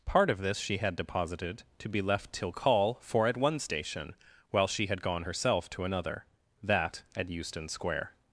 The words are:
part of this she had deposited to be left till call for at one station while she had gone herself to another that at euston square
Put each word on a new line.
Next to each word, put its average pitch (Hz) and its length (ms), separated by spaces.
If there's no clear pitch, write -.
part 190 240
of 104 100
this 95 180
she - 200
had 95 180
deposited 85 680
to 113 100
be 104 120
left 98 320
till 92 180
call 113 500
for 113 260
at 120 100
one 143 220
station - 560
while 98 180
she 104 200
had 95 140
gone 87 220
herself 90 500
to - 120
another 92 420
that 104 400
at 90 140
euston 82 400
square - 440